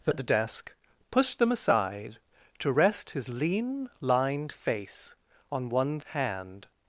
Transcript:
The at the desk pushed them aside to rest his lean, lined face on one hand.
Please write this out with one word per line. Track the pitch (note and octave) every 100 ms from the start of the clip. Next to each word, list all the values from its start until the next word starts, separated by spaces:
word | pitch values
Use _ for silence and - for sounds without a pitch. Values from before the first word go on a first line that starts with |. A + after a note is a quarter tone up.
The | -
at | D3+
the |
desk | B2 A2 A2 - - _ _ _ _
pushed | B3+ C4+ -
them | A#3
aside | B3 - A#2 F#2+ G2+ A2+ - _ _ _ _
to | D3
rest | C3 F#3 G#3 -
his | C#3+ A#2+
lean, | A#2+ D#3+ G3 B3 C#4 C4 _
lined | C3 B2+ C3+ C#3+ D3+
face | - - A2 G2 - - - _ _ _
on | C3+ B2
one | B2 C#3 D3+ -
hand. | D3+ B2+ F#2+ F#2 G2 - _